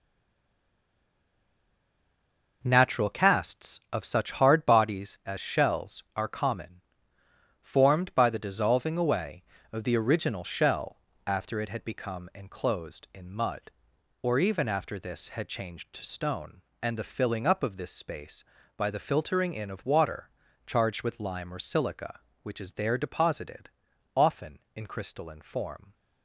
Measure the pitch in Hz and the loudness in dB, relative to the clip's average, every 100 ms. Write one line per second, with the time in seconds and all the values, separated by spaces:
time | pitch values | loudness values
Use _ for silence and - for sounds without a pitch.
0 | _ _ _ _ _ _ _ _ _ _ | _ _ _ _ _ _ _ _ _ _
1 | _ _ _ _ _ _ _ _ _ _ | _ _ _ _ _ _ _ _ _ _
2 | _ _ _ _ _ _ 127 127 127 - | _ _ _ _ _ _ 4 6 6 2
3 | 104 - 196 123 - - - - _ - | -2 4 4 4 0 -4 -6 -6 _ -4
4 | - 113 - - 135 156 - 113 107 98 | 0 0 -2 4 6 6 6 6 6 -2
5 | 98 - - 98 - - 135 85 87 - | -8 -12 -10 -8 -2 2 2 2 -4 -14
6 | _ - 110 - 139 104 85 87 _ _ | _ -6 -6 0 -2 -2 -8 -18 _ _
7 | _ _ _ _ _ _ - 135 135 156 | _ _ _ _ _ _ 0 6 6 6
8 | 185 - 120 113 101 95 110 123 160 165 | 2 4 4 2 -4 0 2 2 2 0
9 | 165 104 76 85 _ - _ 113 110 117 | 2 2 -2 -12 _ -20 _ -6 0 2
10 | 110 160 143 98 - - 151 85 - - | 4 2 2 -4 -8 2 2 2 -4 -12
11 | _ _ - 98 - 110 104 107 - 104 | _ _ -2 -2 -2 -6 -4 -6 -8 -8
12 | - 90 87 - 98 - 131 98 82 - | -8 -10 -10 -16 -16 -2 -2 0 -6 -14
13 | - 101 90 104 113 73 - _ _ _ | -16 -16 -10 -4 -4 -4 -14 _ _ _
14 | _ _ 123 123 196 190 120 98 - 101 | _ _ 0 2 2 0 0 -2 -4 -8
15 | 92 80 - - 107 - 92 87 - - | -6 -6 -4 -6 -6 -6 -8 -12 -14 -10
16 | - - 151 107 76 - _ _ 117 113 | -6 -2 -2 -4 -8 -16 _ _ -4 -4
17 | - - 127 113 131 190 123 92 87 - | -6 0 0 2 2 2 0 -4 -6 -6
18 | - 78 76 - - _ _ _ 104 101 | -6 -10 -10 -14 -14 _ _ _ -2 -2
19 | - 143 - 185 180 123 101 98 127 151 | -2 -2 0 -2 -2 -4 -8 -8 2 2
20 | 156 - - _ _ _ - 120 113 - | 2 -2 -12 _ _ _ -2 2 2 0
21 | 117 - 104 90 87 90 - 160 117 - | -6 -4 -6 -6 -8 -4 0 0 0 -4
22 | - - _ _ - - 95 - 107 123 | -12 -12 _ _ -12 -8 -8 -2 0 0
23 | - - 165 - 85 - - _ _ _ | -2 2 2 2 -8 -14 -20 _ _ _
24 | _ - 156 - 80 69 _ - 110 - | _ 4 4 4 -16 -16 _ -12 -8 -6
25 | 101 - 82 78 - 127 90 73 - _ | -6 -8 -12 -14 -8 -6 -6 -10 -18 _
26 | _ _ | _ _